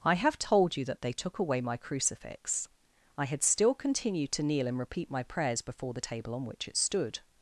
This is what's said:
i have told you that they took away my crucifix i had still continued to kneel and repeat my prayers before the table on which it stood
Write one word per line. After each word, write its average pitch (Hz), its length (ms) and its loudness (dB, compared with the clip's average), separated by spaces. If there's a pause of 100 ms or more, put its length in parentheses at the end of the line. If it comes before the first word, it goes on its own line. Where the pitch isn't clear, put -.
i 165 120 4
have 247 240 2
told 196 380 4
you 135 80 -2
that 127 160 -6
they 123 120 -2
took - 240 -6
away 143 240 0
my 120 160 -2
crucifix - 920 -4 (480)
i 143 80 0
had 139 180 -2
still 233 320 6
continued 196 560 0
to - 120 -2
kneel 147 240 2
and 123 120 -2
repeat 139 320 -6
my 131 100 -2
prayers 123 400 -2
before 127 320 -8
the 120 80 -6
table 117 380 -6
on 131 100 -4
which - 220 -8
it - 100 -6
stood 139 420 0 (220)